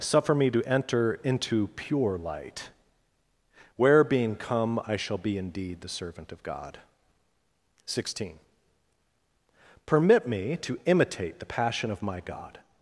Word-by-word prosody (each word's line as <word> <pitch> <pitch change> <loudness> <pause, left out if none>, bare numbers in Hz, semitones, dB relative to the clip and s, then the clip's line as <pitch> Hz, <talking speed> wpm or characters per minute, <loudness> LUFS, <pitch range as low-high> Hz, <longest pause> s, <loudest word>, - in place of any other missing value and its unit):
Suffer 155 +1 +4
me 140 -3 +4
to 115 -1 +1
enter 130 -4 +1
into 115 -5 0
pure 135 - -2
light, 85 0 -10 1.1
where 145 +5 +8
being 120 -7 0
come, 115 0 -1
I 110 -1 -1
shall 100 +1 -4
be 100 +2 -3
indeed 90 -1 -8
the 90 - -14
servant 85 -3 -9
of - - -16
God. - - -10 1.1
Sixteen - - -5 1.5
Permit 175 - +6
me 115 - -3
to 130 -5 -6
imitate 175 +2 +2
the - - -12
passion 115 0 -2
of 100 -4 -7
my 95 -3 -5
God. - - -13
115 Hz, 130 wpm, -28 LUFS, 100-135 Hz, 1.5 s, where